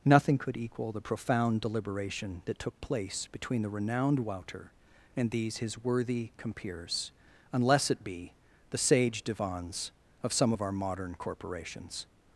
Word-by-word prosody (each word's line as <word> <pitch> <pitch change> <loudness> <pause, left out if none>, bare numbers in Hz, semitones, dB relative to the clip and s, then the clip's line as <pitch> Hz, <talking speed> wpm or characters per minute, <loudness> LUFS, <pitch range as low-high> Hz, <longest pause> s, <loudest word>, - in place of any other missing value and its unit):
Nothing 145 0 +9
could 130 - -4
equal 115 -1 -5
the 105 -1 -7
profound 115 0 +2
deliberation 100 -4 -3
that - - -3
took - - -6
place - - -3
between 120 -4 -2
the 105 - -2
renowned 120 +7 +2
Wouter 100 -6 -7 0.4
and 120 -3 +1
these 110 -2 -1
his 115 -1 -5
worthy 125 -2 +1
compeers, 90 -6 -4 0.4
unless 135 +2 +6
it - - 0
be 90 -3 -9 0.4
the - - -3
sage 120 -4 +6
divans 95 -6 -3 0.3
of - - -1
some 115 - +6
of 110 -2 0
our 100 -1 -1
modern 95 -2 -3
corporations. - - -7
110 Hz, 145 wpm, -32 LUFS, 100-120 Hz, 0.4 s, Nothing